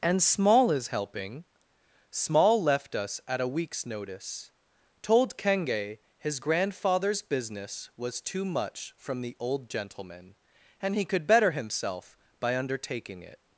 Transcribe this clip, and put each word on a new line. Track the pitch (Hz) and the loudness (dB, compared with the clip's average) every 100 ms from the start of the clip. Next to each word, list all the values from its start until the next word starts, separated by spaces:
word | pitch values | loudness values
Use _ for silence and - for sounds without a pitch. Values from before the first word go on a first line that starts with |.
"And | 165 185 | 2 2
Small | - - 196 233 240 | 2 4 6 6 6
is | 143 117 | 2 0
helping?" | 113 101 104 98 131 - _ _ _ _ _ _ | -4 -4 -8 -10 -12 -16 _ _ _ _ _ _
"Small | - - 156 190 226 | -6 2 4 6 4
left | 156 139 - | 4 0 -2
us | 110 101 - - | -6 -6 -8 -6
at | 127 | -2
a | 127 | -2
week's | 147 165 - | -2 -6 -8
notice. | 120 107 98 95 - - - _ _ _ _ _ | -6 -8 -8 -10 -12 -12 -14 _ _ _ _ _
Told | - 226 262 - | 4 6 6 0
Kenge | 202 196 147 110 104 110 _ _ | 2 2 2 -2 -2 -8 _ _
his | 151 139 | -4 -2
grandfather's | 143 160 196 185 196 185 196 208 | 0 2 2 0 0 2 2 -2
business | - 135 113 104 101 - - | 0 -2 -2 -8 -8 -10 -14
was | - 123 - | -8 -6 -6
too | - 190 | -6 -4
much | 196 147 104 - - _ | -2 -2 -4 -8 -14 _
from | - 127 | -8 -6
the | 120 - | -6 -6
old | 123 139 120 | -4 -4 -4
gentleman | 117 101 - 92 87 90 101 _ _ _ _ | -6 -6 -12 -14 -14 -18 -20 _ _ _ _
and | 196 | -2
he | 208 | -2
could | 190 185 151 | 0 -2 4
better | 226 208 | 6 6
himself | 147 110 - 104 92 - _ _ _ | 0 -6 -4 -4 -6 -10 _ _ _
by | 120 127 | -2 0
undertaking | 131 131 - 123 - 92 | -2 -6 -4 -6 -6 -14
it. | 85 - _ | -14 -20 _